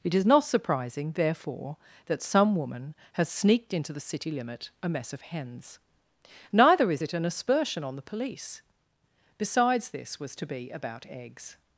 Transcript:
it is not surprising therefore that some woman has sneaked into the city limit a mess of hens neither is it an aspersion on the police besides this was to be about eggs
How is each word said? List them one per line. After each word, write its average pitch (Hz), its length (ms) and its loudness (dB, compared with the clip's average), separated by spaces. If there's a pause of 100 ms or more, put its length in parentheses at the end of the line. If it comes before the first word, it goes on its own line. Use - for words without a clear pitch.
it 170 100 -2
is 190 120 2
not 277 180 8
surprising 147 680 -2
therefore 156 640 -2 (300)
that - 140 -2
some 202 340 4
woman 131 400 -6 (180)
has 170 160 0
sneaked 226 440 2
into 160 200 -4
the 143 60 -8
city 160 320 -6
limit 120 400 -10 (100)
a 175 80 -2
mess 143 240 -4
of 139 80 -12
hens 123 580 -12 (720)
neither 247 400 8
is 151 120 0
it 151 120 -4
an 170 120 -2
aspersion 247 580 -2
on 135 120 -6
the 139 60 -10
police - 600 -10 (760)
besides 240 520 2
this - 300 -12
was 139 180 -10
to 160 100 -8
be 127 240 -10
about 120 360 -10
eggs 120 500 -16 (200)